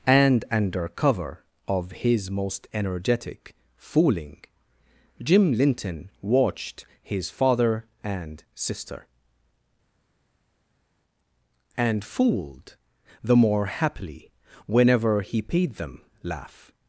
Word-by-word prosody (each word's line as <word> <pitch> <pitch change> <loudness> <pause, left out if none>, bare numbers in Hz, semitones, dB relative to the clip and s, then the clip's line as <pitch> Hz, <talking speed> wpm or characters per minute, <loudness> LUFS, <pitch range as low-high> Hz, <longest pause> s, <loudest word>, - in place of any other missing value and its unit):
And 130 -2 +6
under 95 -6 -1
cover - - -1 0.2
of 95 -2 -2
his 105 -2 0
most 100 0 -4
energetic 105 +3 -3 0.2
fooling 95 - 0 0.8
Jim 185 -3 +5
Linton 110 - -1
watched 125 +6 0 0.2
his 95 -4 -5
father 120 -4 +1 0.2
and 85 -7 -7
sister, - - -6 2.7
and 115 -4 0
fooled 95 - -2 0.5
the 120 +2 +4
more 105 -4 +5
happily - - -5 0.3
whenever 115 -1 +4
he 110 +3 -3
paid 170 - -1
them 80 -8 -10 0.2
laugh. - - -10
110 Hz, 90 wpm, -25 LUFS, 95-125 Hz, 2.7 s, And